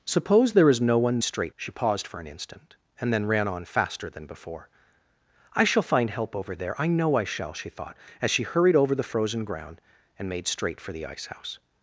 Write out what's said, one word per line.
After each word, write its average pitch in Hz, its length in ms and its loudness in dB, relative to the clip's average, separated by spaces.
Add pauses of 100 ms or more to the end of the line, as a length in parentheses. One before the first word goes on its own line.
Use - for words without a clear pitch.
"Suppose 208 480 4
there 175 160 8
is 120 120 4
no 120 160 4
one 120 260 2
straight?" - 340 -4
She - 140 -10
paused 104 360 -2
for - 120 -12
an 82 60 -12
instant - 500 -16 (240)
and 120 120 0
then 107 140 0
ran 107 220 2
on 87 180 -6
faster - 420 -4
than 78 180 -14
before. 80 440 -14 (840)
"I 220 120 2
shall - 180 2
find 120 280 2
help 113 240 -6
over 95 220 -6
there, 90 240 -6
I 151 60 0
know 165 300 2
I 107 80 2
shall," 82 280 -6
she - 160 -12
thought - 300 -12 (240)
as 120 80 0
she - 140 -2
hurried 175 320 4
over 139 200 4
the 127 80 -2
frozen 110 400 -2
ground 80 380 -10 (360)
and 98 120 -6
made 90 180 -6
straight - 320 -4
for 92 140 -10
the 80 100 -8
ice 65 220 -12
house. - 320 -14 (240)